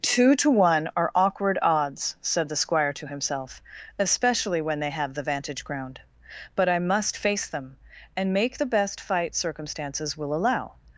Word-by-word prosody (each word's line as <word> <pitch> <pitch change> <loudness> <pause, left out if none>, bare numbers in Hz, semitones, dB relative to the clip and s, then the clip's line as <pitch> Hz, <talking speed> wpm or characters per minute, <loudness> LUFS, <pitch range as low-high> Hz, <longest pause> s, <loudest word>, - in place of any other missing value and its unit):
"Two 250 +3 +6
to 300 - +4
one 170 - +5
are 170 -1 +2
awkward 195 +1 +2
odds," 150 -4 +1
said 165 -3 0
the 155 - -5
squire 150 -1 +2
to 150 - -10
himself, 140 -2 -5 0.4
"especially 205 -2 +2
when 155 -1 -2
they 150 -1 -2
have 145 -2 -4
the 145 - -5
'vantage 145 0 -4
ground. 130 -2 -8 0.5
But 190 -1 +2
I 175 -1 +3
must 195 +4 +1
face 205 0 0
them, 130 -1 -9 0.4
and 190 0 -1
make 235 +7 +1
the 295 - -1
best 205 -6 0
fight 175 -4 -2
circumstances 155 -2 -4
will 150 -1 -5
allow. 230 +12 -1
165 Hz, 170 wpm, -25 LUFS, 145-195 Hz, 0.5 s, Two